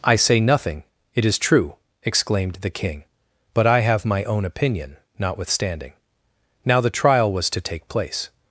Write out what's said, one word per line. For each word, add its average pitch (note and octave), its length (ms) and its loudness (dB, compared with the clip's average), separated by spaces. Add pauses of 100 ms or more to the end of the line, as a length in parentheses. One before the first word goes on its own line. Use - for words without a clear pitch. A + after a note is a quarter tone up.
"I A#2+ 120 4
say A2+ 240 2
nothing, A2 440 0 (300)
it A2+ 120 0
is A2 120 2
true," G#2 380 2 (260)
exclaimed F#2+ 600 -2
the G2 100 -4
King; D#2 320 -6 (500)
"but A2+ 140 4
I A#2+ 140 4
have A2 220 0
my G2+ 200 0
own G#2+ 220 -2
opinion, E2+ 520 -4 (220)
notwithstanding." F2 720 -4 (720)
Now B2 160 4
the A#2+ 80 0
trial B2 420 2
was F#2 200 -2
to G2 100 -6
take - 260 -10
place. - 440 -6 (180)